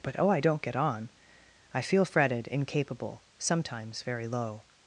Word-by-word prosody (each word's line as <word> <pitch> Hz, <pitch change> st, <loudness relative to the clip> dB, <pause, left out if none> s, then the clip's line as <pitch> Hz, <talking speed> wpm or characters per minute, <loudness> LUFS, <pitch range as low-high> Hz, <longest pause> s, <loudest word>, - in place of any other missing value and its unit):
But 135 Hz, -, -5 dB
oh 185 Hz, -, +5 dB
I 200 Hz, -, +5 dB
don't 155 Hz, -2 st, +3 dB
get 120 Hz, -3 st, -4 dB
on; 125 Hz, -6 st, 0 dB, 0.6 s
I 130 Hz, -, 0 dB
feel 190 Hz, +9 st, +4 dB
fretted 135 Hz, -10 st, +3 dB
incapable 135 Hz, -1 st, -3 dB, 0.2 s
sometimes 115 Hz, -10 st, -2 dB
very 120 Hz, -2 st, -5 dB
low. 115 Hz, -3 st, -4 dB
130 Hz, 160 wpm, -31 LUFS, 115-155 Hz, 0.6 s, oh